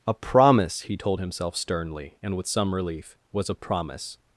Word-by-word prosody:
A 110 Hz, -, +1 dB
promise, 120 Hz, -, +6 dB
he 100 Hz, -, -6 dB
told 95 Hz, +1 st, -2 dB
himself 90 Hz, -2 st, -6 dB
sternly 80 Hz, -5 st, -5 dB
and 100 Hz, -2 st, -4 dB
with 90 Hz, 0 st, -6 dB
some 100 Hz, 0 st, 0 dB
relief, 85 Hz, -4 st, -6 dB, 0.2 s
was -, -, -3 dB
a -, -, -3 dB
promise. -, -, -6 dB
95 Hz, 180 wpm, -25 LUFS, 85-105 Hz, 0.2 s, promise